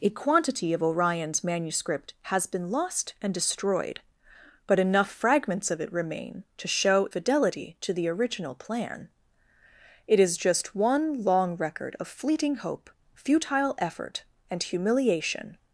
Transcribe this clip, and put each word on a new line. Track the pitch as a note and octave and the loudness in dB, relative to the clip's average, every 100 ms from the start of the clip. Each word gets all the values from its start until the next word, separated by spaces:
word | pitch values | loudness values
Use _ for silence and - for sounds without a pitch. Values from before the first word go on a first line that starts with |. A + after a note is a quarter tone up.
A | G3+ | 0
quantity | - C#4+ D#4+ D#4+ - E3+ | 0 2 2 2 -2 -2
of | E3 | 0
Orion's | D#3+ E3 F3 E3+ D#3 D#3 | 0 2 2 0 -2 -2
manuscript | F3 E3+ E3 - - D3+ - - | -2 -4 -2 -4 -4 -6 -6 -18
has | - F#3+ - | -4 -2 -2
been | F#3 F3 | -4 -2
lost | B3+ F4+ - - - | -4 -2 -4 -6 -6
and | G3+ | -4
destroyed, | F3 - - G3+ F3+ - - _ _ - - - _ | -2 -2 -2 0 0 -2 -10 _ _ -20 -20 -20 _
but | - F#3+ | 2 4
enough | F#3 G3 G3+ | 6 4 2
fragments | - A3+ C#4+ B3 F3 - | 0 4 4 2 -4 -2
of | E3 | -4
it | D3+ | -2
remain | F3 E3 D#3 - - - - | -4 -4 -6 -10 -14 -18 -12
to | - | -4
show | - G3 G3 G3 | 0 4 4 2
fidelity | F#3+ G3+ D4 A3 D#3 D3 - | -2 0 2 2 0 -14 -8
to | - | -4
the | F3+ E3+ | -2 -2
original | F3 A#3+ - D#3 | -2 -4 -4 -8
plan. | B2+ - A#3 F#3+ - - _ _ _ _ _ _ - - - - | -10 -8 -6 -6 -10 -14 _ _ _ _ _ _ -20 -20 -20 2
It | G#3 | 6
is | F#3 E3+ | 6 4
just | F#3 E3+ - | 2 2 -2
one | G3 A3 C#4 D#4 C#4 | 0 2 2 0 0
long | G3 F#3 F#3 E3+ | 2 2 2 -2
record | D#3 - - - | -6 -6 -10 -8
of | E3+ | -10
fleeting | - C4 D#4 D4 C4+ | -4 -2 0 0 -2
hope, | E3+ C3+ - _ _ | -4 -8 -12 _ _
futile | - - D#4 - C#4 C#4 - | -10 2 2 2 0 0 0
effort, | E3+ - - - - _ _ | -4 -4 -10 -12 -16 _ _
and | F3+ | -6
humiliation. | - F3 G3 B3 B3+ E3 - - - - _ | -4 0 2 2 2 2 -2 -8 -10 -18 _